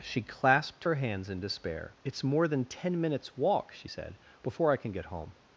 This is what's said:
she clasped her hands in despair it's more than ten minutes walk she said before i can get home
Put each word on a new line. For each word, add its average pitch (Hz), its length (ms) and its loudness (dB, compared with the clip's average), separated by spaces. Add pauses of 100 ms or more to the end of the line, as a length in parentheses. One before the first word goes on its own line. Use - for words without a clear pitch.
she - 200 -2
clasped - 600 4
her 170 120 2
hands 104 340 0
in 92 120 -4
despair 87 640 -4
it's - 180 -6
more 147 260 4
than 135 180 2
ten 180 340 -2
minutes 156 380 -2
walk 160 340 2
she - 160 -16
said 78 320 -10 (240)
before 151 300 2
i 131 60 4
can 113 140 -6
get 92 220 -6
home 85 220 -8 (220)